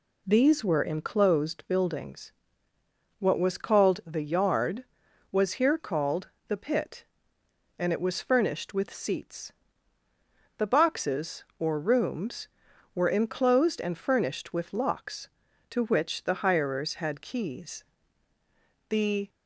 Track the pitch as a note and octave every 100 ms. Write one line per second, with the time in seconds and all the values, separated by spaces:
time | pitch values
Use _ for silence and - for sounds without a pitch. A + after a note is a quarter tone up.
0 | _ _ G3 G#3+ C#4 D#4 G3+ D#3 - D#3
1 | - G#3+ G3 D#3 D#3 - - F#3 F3+ D3+
2 | C3+ C3+ - _ _ _ _ _ _ _
3 | _ _ F#3+ - F3+ - - G#3 F#3+ F3+
4 | - D#3 D3+ E3+ G3 B2 B2 G#3 - _
5 | _ _ _ G3 F#3+ - B3+ D#4+ - D#3+
6 | C#3+ E3 - _ _ G3+ - B3+ - -
7 | _ _ _ _ _ _ _ - F3 E3+
8 | F#3 - - B3+ F3 - - G3 G3 -
9 | - D#3+ - - - _ _ _ _ _
10 | _ _ _ _ _ _ G#3+ C4+ D#4+ -
11 | - C3+ D#3+ - - _ D#3+ D3+ E3 B3
12 | F3 C3+ G#3+ - - _ _ _ _ F3+
13 | F3+ G#3 A3+ - B3+ B3 E4 - F3 E3+
14 | - C4 C#3 - - E3+ E3+ G3 B3+ -
15 | - - - _ _ _ _ B3 A3+ F3
16 | E3 - - F#3 G3 F3 C#3 C3+ D#3 -
17 | D#3 D3 - B3+ F#3 B2 E3+ - _ _
18 | _ _ _ _ _ _ _ _ _ A3
19 | G#3 G#3 G3+ _